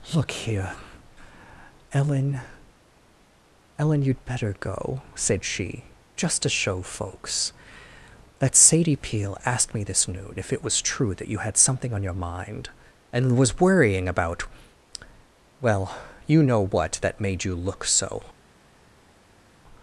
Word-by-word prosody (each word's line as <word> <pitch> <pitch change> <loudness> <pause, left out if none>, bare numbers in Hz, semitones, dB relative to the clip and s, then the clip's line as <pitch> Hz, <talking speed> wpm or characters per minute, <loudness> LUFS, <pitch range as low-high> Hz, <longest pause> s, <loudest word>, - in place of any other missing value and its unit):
"Look 150 -6 0
here, 95 -5 -5 1.2
Ellen 140 -1 -1 1.4
Ellen, 150 -1 +1
you'd 130 -2 -2
better 120 -5 -5
go," 65 0 -7
said - - 0
she, - - -5 0.3
"just - - 0
to - - 0
show 95 -3 0
folks. - - -4 0.9
That 135 -1 0
Sadie 160 -2 +10
Peel 100 -7 -6
asked 125 -1 +1
me 110 - -4
this 95 -2 +2
noon 95 +3 -11
if 95 -1 -9
it - - -4
was - - +2
true 95 - -1
that - - -12
you 110 - -5
had 110 -2 -4
something 130 -2 +5
on 100 -2 -4
your 95 -3 -6
mind, 90 -1 -10 0.4
and 120 0 +1
was 130 - +3
worrying 150 - +4
about 85 -1 -3 1.2
well, 100 -6 -1 0.3
you 155 +1 +5
know 120 -8 +3
what 95 - -2
that - - -3
made 95 -3 -3
you 95 -3 -4
look 95 +3 -7
so." - - +2
110 Hz, 135 wpm, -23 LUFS, 95-135 Hz, 1.4 s, Sadie